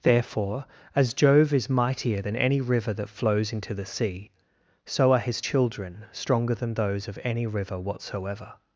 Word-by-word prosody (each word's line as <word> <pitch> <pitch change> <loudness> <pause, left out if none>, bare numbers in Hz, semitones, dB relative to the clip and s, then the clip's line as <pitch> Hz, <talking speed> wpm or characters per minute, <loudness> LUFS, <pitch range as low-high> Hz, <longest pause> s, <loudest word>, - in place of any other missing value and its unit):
Therefore 120 0 +2 0.3
as 130 -4 +3
Jove 145 +2 +6
is 130 -6 +1
mightier 125 -4 +1
than 105 +3 -4
any 135 +2 +3
river 120 -3 0
that 105 0 -6
flows 105 0 0
into 110 0 -5
the 100 -1 -6
sea, 100 -1 -4 0.5
so 130 0 +4
are 130 - +5
his 120 -1 -3
children 110 -7 -1
stronger 120 -2 0
than 115 -1 -4
those 100 -2 -2
of 100 - -8
any 120 -1 -1
river 100 -4 -4
whatsoever. 100 +1 -7
115 Hz, 165 wpm, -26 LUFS, 100-125 Hz, 0.5 s, Jove